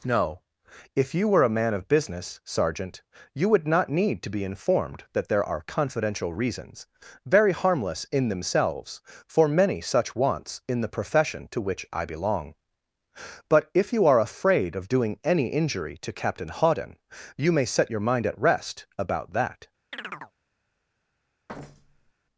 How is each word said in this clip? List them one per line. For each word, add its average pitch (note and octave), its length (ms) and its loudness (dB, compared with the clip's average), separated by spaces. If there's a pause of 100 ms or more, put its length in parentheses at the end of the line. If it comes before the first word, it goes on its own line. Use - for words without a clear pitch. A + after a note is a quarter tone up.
"No. G#2 380 0 (540)
If C3+ 180 2
you F#3+ 140 2
were F#3+ 160 6
a A2 140 2
man A2+ 180 2
of G2+ 120 -6
business, A2 560 -2
sergeant, F2+ 600 -2 (320)
you E3 140 0
would F3+ 180 2
not E3 200 2
need D#3 360 0
to G#2+ 80 -8
be G2 120 -2
informed F#2+ 600 -2 (100)
that G2+ 140 -2
there G#2 160 2
are D#2+ 180 -4
confidential G#2+ 720 -4
reasons, G#2 540 -6 (360)
very G3 280 6
harmless C#3 540 -2
in C3+ 220 0
themselves, F#2 760 -2 (240)
for D#3+ 200 4
many D3+ 320 2
such - 360 0
wants A2 520 -2
in B2 140 -2
the A2 80 -2
profession A2 600 0
to B2 120 -4
which F#2+ 320 -4
I E2+ 120 -4
belong. D#2 500 -4 (920)
But D#3 280 4
if G3 180 2
you G#3+ 140 4
are C3 120 8
afraid A2 560 0
of F#2+ 120 -8
doing A#2+ 360 0
any D3+ 260 2
injury G2 500 -2
to - 140 -10
Captain F#2+ 360 -6
Hawdon, - 480 0 (400)
you D3+ 140 0
may D3 140 2
set - 260 0
your A2 80 -4
mind A#2 260 0
at F#2+ 140 -2
rest - 480 -2 (100)
about E2+ 360 -4
that." - 340 -4 (2750)